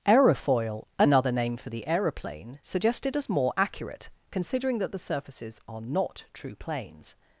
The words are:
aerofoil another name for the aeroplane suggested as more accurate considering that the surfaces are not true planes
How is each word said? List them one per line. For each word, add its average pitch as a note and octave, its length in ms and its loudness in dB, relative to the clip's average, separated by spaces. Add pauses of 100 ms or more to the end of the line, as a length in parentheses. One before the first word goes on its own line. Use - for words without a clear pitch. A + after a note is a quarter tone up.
aerofoil C3+ 760 4 (120)
another C3 340 6
name A#2+ 260 0
for - 120 -10
the A2+ 160 -6
aeroplane C3 760 -4
suggested A#3 520 0
as D4 140 -4
more C3+ 260 2
accurate - 540 -4 (220)
considering B3 480 0
that F#3+ 120 -2
the F#3+ 60 -6
surfaces C3+ 720 -6
are A2+ 140 -10
not C#3+ 520 -4
true B2 220 -10
planes F2+ 600 -8 (240)